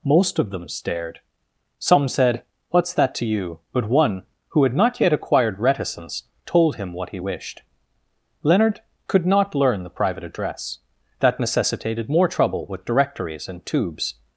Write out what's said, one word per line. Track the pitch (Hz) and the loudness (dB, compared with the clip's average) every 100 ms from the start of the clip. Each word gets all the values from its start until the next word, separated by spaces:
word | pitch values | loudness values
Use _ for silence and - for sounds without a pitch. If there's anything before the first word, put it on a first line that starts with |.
Most | 139 156 196 - | 4 4 4 0
of | 104 | -2
them | 95 87 | -4 -8
stared, | - - 85 82 - _ _ _ _ _ _ | -8 -6 -4 -6 -12 _ _ _ _ _ _
some | - 143 135 | 4 4 4
said, | - 127 123 _ _ _ | 2 2 0 _ _ _
"What's | 175 170 | 0 0
that | - 135 | 0 0
to | - | 0
you?" | 113 107 90 82 _ | -2 -2 -4 -8 _
but | 127 107 | -4 0
one, | 131 139 92 - _ _ | 2 2 -2 -10 _ _
who | 151 | 2
had | 131 | 2
not | 127 233 - | 2 0 2
yet | 190 | 0
acquired | 151 - 139 113 95 | 0 2 2 2 0
reticence, | 120 135 98 - 82 - _ _ - | 0 0 -4 -8 -12 -14 _ _ 0
told | 170 165 - | 2 2 0
him | 92 | -8
what | 87 90 | -6 -6
he | 95 | -6
wished. | 95 87 - - _ _ _ _ _ _ _ _ | -6 -6 -8 -16 _ _ _ _ _ _ _ _
Leonard | 147 190 220 214 _ _ - | 2 4 4 0 _ _ 0
could | 185 165 | 2 4
not | 196 196 143 | 2 0 0
learn | 135 101 | 0 0
the | 87 | -6
private | - 98 90 | -2 -2 -2
address. | 85 - 98 - - - _ _ _ _ | -8 -6 -6 -6 -12 -14 _ _ _ _
That | 127 - | 2 2
necessitated | 123 - 110 117 113 113 110 | -2 0 -2 -4 -4 -6 0
more | 156 185 | 2 2
trouble | - 104 90 80 | 2 0 0 -6
with | 95 - | -8 -2
directories | 120 139 - 87 78 - | 0 0 -4 -8 -6 -10
and | 90 - | -12 -4
tubes. | 151 95 78 - - _ | -2 -2 -4 -10 -12 _